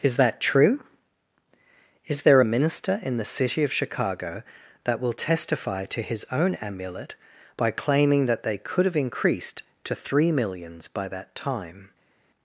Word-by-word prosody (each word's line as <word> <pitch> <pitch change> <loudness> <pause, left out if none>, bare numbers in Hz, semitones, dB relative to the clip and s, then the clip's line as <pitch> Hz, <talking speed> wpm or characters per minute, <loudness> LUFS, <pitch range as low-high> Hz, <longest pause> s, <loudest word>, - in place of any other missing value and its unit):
Is 130 -4 +2
that 125 -4 +3
true? 200 - +5 1.3
Is 145 -2 -1
there 135 -2 +9
a 130 - +9
minister 155 - 0
in 125 -2 -3
the 110 - -3
city 130 +5 0
of 145 - 0
Chicago - - -3 0.4
that 120 -1 -1
will 120 -2 0
testify 145 -8 -2
to 115 - -3
his 110 0 -5
own 175 +8 +1
amulet 95 -3 -9 0.4
by - - +1
claiming 145 -1 +3
that 120 -3 0
they 110 -2 -2
could 180 - 0
have 185 -4 0
increased 130 -5 -1 0.2
to - - -2
three 155 +4 +1
millions 90 - -4
by 100 -2 -5
that 95 0 -10
time? 100 -7 -7
125 Hz, 155 wpm, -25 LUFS, 105-145 Hz, 1.3 s, there